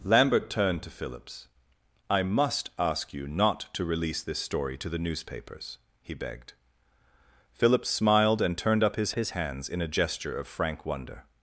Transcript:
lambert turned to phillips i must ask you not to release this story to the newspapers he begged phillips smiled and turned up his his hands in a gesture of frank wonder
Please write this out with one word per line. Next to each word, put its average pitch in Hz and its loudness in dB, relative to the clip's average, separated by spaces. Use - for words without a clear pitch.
lambert 117 4
turned 92 2
to - -12
phillips - -12
i 98 4
must 127 0
ask 80 0
you 69 -6
not 92 2
to 92 -4
release 82 -2
this 76 -6
story 67 -4
to - -6
the 82 -4
newspapers - -6
he 85 -10
begged 60 -10
phillips 120 4
smiled 107 4
and 87 2
turned 110 2
up 104 2
his 110 -2
his 113 -2
hands 69 -4
in 87 -2
a 82 0
gesture 78 0
of 69 -6
frank 80 -4
wonder 64 -6